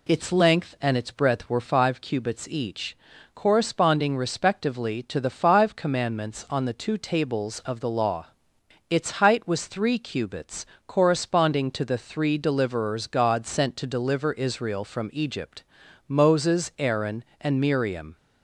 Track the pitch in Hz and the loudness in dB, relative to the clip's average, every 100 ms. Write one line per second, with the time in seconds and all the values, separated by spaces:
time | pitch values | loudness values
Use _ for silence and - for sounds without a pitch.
0 | - 160 - 180 170 165 - - 143 127 | 0 0 2 4 6 4 0 -4 0 0
1 | 117 - 139 117 - 120 - 135 127 127 | -4 0 2 2 -2 -4 0 2 2 0
2 | - 139 120 110 - 160 110 - - - | -6 -4 -4 -8 -8 -6 -6 -8 -12 -14
3 | _ - - - 208 214 220 - 170 151 | _ -20 -20 -4 2 2 0 2 2 4
4 | 147 135 127 - 185 202 151 123 117 110 | 0 -2 -4 0 0 0 -6 -4 -4 -6
5 | - 147 127 - 170 196 214 - 156 127 | -4 -2 -2 2 4 6 4 0 -4 -2
6 | 120 110 107 - - 139 127 117 - 214 | -2 -2 -6 -10 -6 -2 -2 -4 -6 -6
7 | - 165 147 113 104 - - 120 120 113 | -2 -2 0 -2 -4 -8 -10 -6 -4 0
8 | 107 85 - _ _ _ _ _ _ 165 | 0 -2 -10 _ _ _ _ _ _ -2
9 | - - 202 226 - 165 - 190 220 247 | -2 4 4 4 0 -4 -4 -2 -2 -2
10 | - 135 107 87 - - - _ - - | -4 -4 -4 -8 -12 -16 -16 _ -4 2
11 | 180 175 - 175 160 147 131 - 131 123 | 4 2 0 2 2 2 -2 -4 -4 -4
12 | - - 156 151 151 139 127 123 107 110 | -6 -2 0 0 0 0 0 0 -2 -4
13 | 107 135 120 117 113 - 135 - 131 123 | -4 0 2 2 -2 -2 -4 -4 -6 -4
14 | 123 139 151 139 131 - 117 98 104 123 | -2 0 -2 -2 -4 -4 -4 -4 -6 -6
15 | 107 139 151 98 78 - _ _ - - | -6 -4 -6 -6 -10 -16 _ _ -20 -20
16 | _ 139 151 160 160 175 165 - 135 110 | _ 4 6 6 2 0 -2 -4 -2 0
17 | 107 107 - _ 151 135 143 139 110 85 | -2 -6 -12 _ -2 0 2 2 0 -4
18 | 78 80 _ _ | -10 -18 _ _